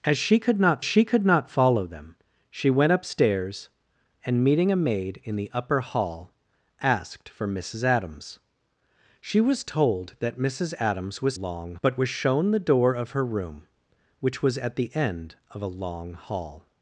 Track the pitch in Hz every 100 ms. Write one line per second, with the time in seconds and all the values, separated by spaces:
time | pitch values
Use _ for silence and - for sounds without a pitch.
0 | - 147 - 220 240 208 190 147 - 214
1 | 226 233 196 170 - - 131 117 90 80
2 | 76 - _ _ _ - 139 131 151 180
3 | - - 120 98 92 98 - _ _ _
4 | _ _ - 123 131 151 185 185 151 101
5 | 95 98 - 104 104 123 127 143 127 123
6 | 95 82 87 _ _ _ _ _ 139 107
7 | 78 - - _ 101 98 - 110 127 123
8 | 90 76 - - _ _ _ _ _ _
9 | _ _ - 208 233 269 - 151 139 92
10 | 87 - 120 123 131 131 170 165 110 95
11 | 95 - 135 131 92 87 85 90 135 127
12 | 127 - 135 135 196 214 170 131 123 123
13 | 120 139 127 107 87 76 82 _ _ _
14 | _ _ 131 - 139 127 123 - 120 156
15 | 131 85 82 - _ 104 101 92 92 85
16 | 87 85 - 98 78 71 _ _